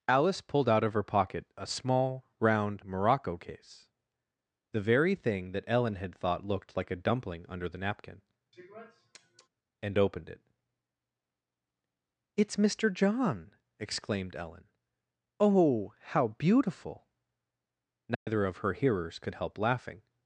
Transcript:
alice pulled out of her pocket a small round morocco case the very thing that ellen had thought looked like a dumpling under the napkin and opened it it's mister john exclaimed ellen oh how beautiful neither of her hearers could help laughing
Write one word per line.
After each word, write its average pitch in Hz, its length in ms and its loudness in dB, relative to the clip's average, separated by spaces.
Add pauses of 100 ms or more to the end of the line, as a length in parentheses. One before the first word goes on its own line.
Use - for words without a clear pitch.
alice 143 340 2
pulled 143 260 0
out 110 160 4
of 107 100 0
her 107 100 0
pocket 92 420 0 (100)
a 98 120 -10
small 131 580 -2 (140)
round 107 440 2
morocco 95 540 0
case - 520 -18 (800)
the 110 100 -2
very 139 340 2
thing 95 400 -4
that 95 140 -6
ellen 117 280 0
had 92 180 -8
thought 90 320 -2
looked 98 320 -4
like 92 140 -6
a 92 40 -4
dumpling 90 540 -4
under 90 180 -6
the 87 120 -8
napkin 95 420 -8 (1600)
and 101 160 0
opened 95 320 2
it - 120 -18 (1900)
it's - 220 0
mister 208 320 2
john 190 680 0 (240)
exclaimed 98 560 -4
ellen 85 340 -12 (680)
oh 165 600 4
how 135 300 0
beautiful 175 760 0 (1000)
neither 110 380 -4
of 92 120 -6
her 98 140 -4
hearers 92 460 -2
could - 160 -8
help 85 240 -8
laughing 120 420 -4 (240)